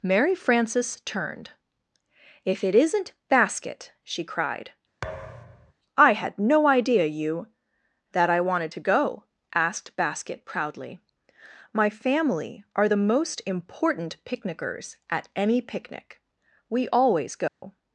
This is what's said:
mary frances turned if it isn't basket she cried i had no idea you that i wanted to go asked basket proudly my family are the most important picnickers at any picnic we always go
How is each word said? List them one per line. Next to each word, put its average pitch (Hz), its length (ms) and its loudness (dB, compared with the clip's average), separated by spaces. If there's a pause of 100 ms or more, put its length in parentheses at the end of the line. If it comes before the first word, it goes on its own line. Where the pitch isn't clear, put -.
mary 214 300 4
frances 240 680 0
turned - 500 -8 (920)
if - 200 -2
it 185 100 0
isn't 320 400 4 (160)
basket - 640 0 (120)
she - 200 -8
cried 147 480 -6 (1300)
i 277 160 8
had 202 260 -6
no 294 280 4
idea 247 380 4
you 156 420 -4 (680)
that 170 160 2
i 170 100 2
wanted 175 320 -2
to 160 100 -12
go 202 420 0 (320)
asked 170 420 -4
basket - 480 -6
proudly 151 560 -8 (720)
my 214 160 2
family 214 760 -2 (120)
are 208 140 2
the 208 100 2
most 214 500 0
important 185 760 -4
picnickers - 720 -8 (120)
at 160 280 -4
any 220 240 2
picnic - 600 -14 (480)
we 240 200 -2
always 226 480 2
go - 360 -8 (220)